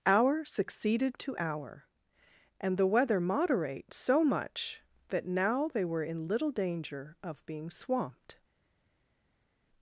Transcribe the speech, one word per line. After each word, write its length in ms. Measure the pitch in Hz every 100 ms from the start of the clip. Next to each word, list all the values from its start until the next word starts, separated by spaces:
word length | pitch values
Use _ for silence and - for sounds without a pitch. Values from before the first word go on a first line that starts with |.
Hour 400 | 190 202 254 311
succeeded 720 | 302 - 190 - 214 226 262 -
to 160 | - -
hour, 480 | 165 151 131 143 _ _ _ _ _ _ _ _
and 180 | 190 185
the 80 | 190
weather 340 | 220 269 196
moderate 720 | 175 220 349 226 143 135 -
so 300 | - - 277
much 580 | 311 170 - - - - _ _ _
that 160 | 180 180
now 420 | 180 196 254 302
they 160 | 226
were 200 | 180 165
in 240 | 151 165 160
little 220 | 220 302
danger 680 | 254 185 170 156 139 147 165
of 220 | 185 147 -
being 240 | 156 160
swamped. 680 | - - 254 139 127 - - _ _ _ _ _ _ _ _ _ _ _ _ _ _